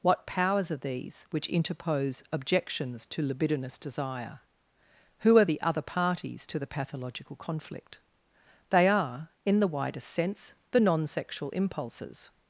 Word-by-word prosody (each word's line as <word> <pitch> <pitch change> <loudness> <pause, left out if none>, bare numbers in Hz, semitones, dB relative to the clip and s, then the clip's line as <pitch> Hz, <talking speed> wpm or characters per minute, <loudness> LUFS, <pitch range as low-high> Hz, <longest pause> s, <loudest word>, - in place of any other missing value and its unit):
What 180 0 +4
powers 185 0 +1
are 160 - -2
these 130 0 -7
which 155 -5 -2
interpose 160 -6 -1
objections 135 -6 -1
to - - -4
libidinous 135 -1 -1
desire, 130 -4 -6 0.8
who 225 +1 +8
are 215 - +10
the 155 -6 +1
other 165 -2 +1
parties 180 +2 -2
to 155 - -3
the 140 - -7
pathological 135 -3 -7
conflict? 160 -2 -9 0.7
They 180 -1 +8
are, 160 -7 +2
in 200 +1 +5
the 205 - +5
widest 145 -5 -4
sense, 180 +3 -3 0.2
the 250 - +6
non 175 -9 +5
sexual 145 -1 -4
impulses. 185 -11 -5
155 Hz, 140 wpm, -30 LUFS, 135-180 Hz, 0.8 s, are